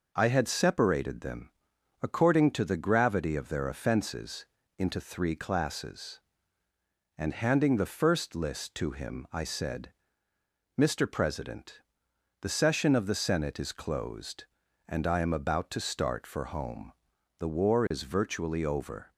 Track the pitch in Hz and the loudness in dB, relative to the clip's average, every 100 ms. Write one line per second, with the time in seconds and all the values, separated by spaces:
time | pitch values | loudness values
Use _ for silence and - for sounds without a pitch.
0 | _ - 117 135 113 - 185 - 107 73 | _ 2 4 4 2 2 2 6 4 4
1 | 67 60 67 60 58 _ _ _ _ _ | 0 -6 -8 -8 -12 _ _ _ _ _
2 | - - 165 160 151 - 92 90 92 113 | -8 4 6 8 6 4 0 0 4 4
3 | 120 101 80 76 65 73 67 - 120 110 | 4 2 0 -2 -2 -2 -2 -2 2 2
4 | - 58 55 - - _ _ - 92 90 | 2 -8 -10 -14 -16 _ _ -4 -2 -2
5 | - - 87 80 - 92 76 - 58 50 | -8 -2 -2 -2 -2 -2 -2 -6 -10 -12
6 | - - _ _ _ _ _ _ _ _ | -16 -16 _ _ _ _ _ _ _ _
7 | _ - 78 - 117 135 143 117 90 - | _ -6 -6 -2 0 2 4 2 0 2
8 | 156 170 - 85 78 67 - - 80 67 | 2 2 -2 -4 -4 -4 -10 -4 -4 -4
9 | 60 62 - 85 78 - 73 62 58 _ | -8 -8 -8 -6 -6 -4 -6 -6 -12 _
10 | _ _ _ _ _ _ _ - 151 - | _ _ _ _ _ _ _ 0 2 2
11 | 131 - 80 73 64 - - - _ _ | -2 0 -2 -2 -10 -12 -14 -20 _ _
12 | _ _ _ _ 101 - 156 156 160 131 | _ _ _ _ -6 2 2 4 4 4
13 | 98 104 - 90 73 - 71 - - 69 | 2 -2 2 0 0 -4 -8 -6 -4 -4
14 | 57 55 - - - _ _ _ - 80 | -4 -10 -12 -16 -18 _ _ _ -6 -2
15 | 82 87 85 80 71 80 - 117 - - | 0 2 2 0 0 -2 -2 -6 -6 -2
16 | 67 58 - 76 65 78 62 57 52 _ | -2 -2 -6 -8 -6 -6 -6 -8 -14 _
17 | _ _ _ _ 82 78 98 117 113 67 | _ _ _ _ -4 2 2 4 2 -2
18 | 67 87 - - 82 80 78 73 62 52 | -2 -2 -2 -2 -2 0 0 -2 -4 -12
19 | - | -14